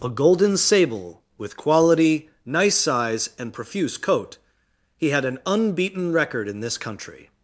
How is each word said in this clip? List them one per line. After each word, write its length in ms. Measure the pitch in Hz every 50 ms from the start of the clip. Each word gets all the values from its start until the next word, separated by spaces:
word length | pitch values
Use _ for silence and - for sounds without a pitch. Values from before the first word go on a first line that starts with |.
| -
A 60 | 123
golden 480 | 117 120 139 170 185 170 196 208 196
sable 640 | 180 - - 214 196 175 - 113 101 90 87 82 _ _ _ _
with 180 | - 107 104 -
quality, 720 | - - 147 156 160 165 170 165 160 160 160 156 151 151 _ _ _ _
nice 300 | 120 139 165 196 208 202
size, 560 | - - 156 131 120 120 113 113 110 - - _
and 160 | - 123 113 104
profuse 440 | - 113 - - 202 170 117 -
coat, 400 | - - - 180 120 95 - - _ _ _ _ _ _ _ _ _ _ _ _
he 140 | _ 170 143
had 140 | 143 143 131
an 120 | 131 127 131 _
unbeaten 680 | 180 196 220 226 214 180 165 185 190 190 185 180 170 165
record 340 | 160 147 - - 120 104
in 140 | 101 101 104
this 160 | 113 117 -
country. 540 | - - 117 104 98 - - 76 67 73 _ _ _